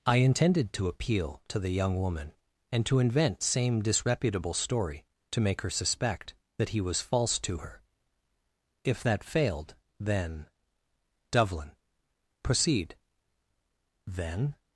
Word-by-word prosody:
I 125 -1 +6
intended 130 - +5
to 95 - -2
appeal 90 -4 -3
to 110 - -3
the 95 -2 -3
young 95 0 0
woman, 80 -5 -4 0.4
and 115 -2 +1
to 135 - +4
invent 130 +5 +2
same 125 -3 +2
disreputable 110 -5 +1
story 90 - -2 0.3
to 120 - 0
make 100 -4 +1
her - - -4
suspect - - -1 0.2
that - - 0
he 110 0 -1
was 90 -2 0
false 120 -3 +2
to 90 -5 -4
her. 75 - -14 1.0
If - - -1
that - - +1
failed, - - -1 0.2
then" 90 -7 -3 0.8
Devlin: 90 -11 +1 0.7
"Proceed. - - +2 1.1
Then?" 95 - -4
100 Hz, 125 wpm, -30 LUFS, 90-120 Hz, 1.1 s, I